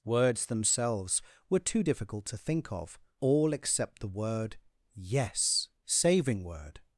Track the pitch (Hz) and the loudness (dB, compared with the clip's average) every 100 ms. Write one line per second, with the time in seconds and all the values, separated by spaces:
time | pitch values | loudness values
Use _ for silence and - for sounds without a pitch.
0 | 107 117 127 113 - 110 107 - 120 107 | 2 4 4 2 -2 0 2 2 0 -2
1 | 92 - - - _ 185 - 226 170 131 | -2 -4 -4 -20 _ 0 2 0 2 0
2 | 110 104 - 117 - 160 - 90 85 - | -4 -8 -8 -8 -2 -2 -2 -8 -8 -14
3 | _ _ 131 147 156 147 - - 113 - | _ _ 4 4 4 0 -2 -2 -2 -6
4 | 107 98 110 113 110 - _ _ _ - | -8 -4 -2 -2 -4 -8 _ _ _ -14
5 | 92 131 98 - - - - _ - - | -4 -2 -2 -2 0 -2 -4 _ -4 2
6 | 170 185 131 104 90 80 76 - _ | 4 4 4 -2 -4 -10 -12 -16 _